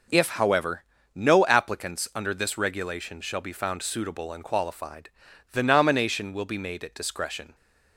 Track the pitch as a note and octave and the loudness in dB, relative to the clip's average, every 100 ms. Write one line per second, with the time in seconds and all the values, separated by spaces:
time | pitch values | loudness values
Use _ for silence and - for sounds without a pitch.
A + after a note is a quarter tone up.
0 | _ E3 E3 - A2 F#2 E2+ F2 _ _ | _ 2 2 2 4 4 2 -8 _ _
1 | _ F2+ A#2+ F3+ E3+ A#2+ - G#2 F#2 E2+ | _ 0 6 6 8 6 4 -8 -6 -8
2 | - A2+ G2+ F#2+ G#2 - G2+ F#2+ F2+ F2 | -8 -6 -6 -4 -4 0 -2 -2 -6 -6
3 | - E2 - F#2+ F#2 E2+ G2 F2+ - A#2 | -10 -12 -8 -8 -8 -6 -6 -4 -6 -6
4 | F#2+ F2 E2 E2 F2+ G#2+ F2 - D#2 D#2 | -6 -8 -10 -10 -2 -2 -2 -6 -14 -14
5 | - _ - - _ B2 B2+ C#3+ D3+ C3+ | -20 _ -20 -20 _ -2 4 6 6 2
6 | A2+ - G2+ G2 G2+ G#2 F#2 F2 E2 - | 0 -2 -6 -6 -6 -6 -6 -8 -12 -10
7 | - - D#2+ - - _ _ _ _ | -10 -6 -8 -8 -14 _ _ _ _